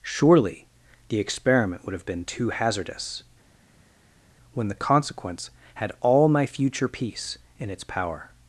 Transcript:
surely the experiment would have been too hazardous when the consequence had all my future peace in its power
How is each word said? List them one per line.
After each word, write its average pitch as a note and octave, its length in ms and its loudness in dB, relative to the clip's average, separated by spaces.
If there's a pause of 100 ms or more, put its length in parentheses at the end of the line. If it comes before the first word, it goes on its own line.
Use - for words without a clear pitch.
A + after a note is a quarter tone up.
surely D3 640 4 (420)
the A2 100 0
experiment G#2 680 0
would F#2+ 80 -6
have F2+ 120 -10
been F2 180 -6
too A#2 260 -4
hazardous - 720 -4 (1300)
when A2+ 140 -2
the F#2+ 60 -4
consequence - 760 -2 (260)
had G#2 260 -4
all C3+ 260 6
my D3 180 4
future C3+ 440 -2
peace - 520 -8 (220)
in A2 100 -8
its F#2+ 140 -10
power F2 480 -6 (180)